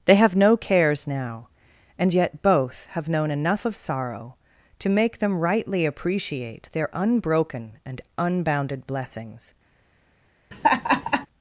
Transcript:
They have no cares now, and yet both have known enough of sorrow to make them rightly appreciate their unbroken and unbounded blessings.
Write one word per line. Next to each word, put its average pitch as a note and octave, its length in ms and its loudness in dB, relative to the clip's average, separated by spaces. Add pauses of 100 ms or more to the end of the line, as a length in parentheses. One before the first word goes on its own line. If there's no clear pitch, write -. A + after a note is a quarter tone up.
They F#3+ 100 8
have G3+ 200 4
no G#3 220 6
cares E3 480 2
now, B2 420 -8 (500)
and F3+ 160 2
yet F3 280 0
both C#3+ 500 2
have D#3+ 180 -6
known D#3 200 0
enough D3+ 360 -2
of A3+ 100 -2
sorrow B2 600 -6 (440)
to G3 100 -2
make A3 300 0
them G3+ 200 0
rightly F3 460 0
appreciate D3 880 -6
their D#3 200 -4
unbroken D#3+ 920 -2
and B2+ 160 -12 (180)
unbounded D3 680 -2
blessings. A#2 680 -8 (1900)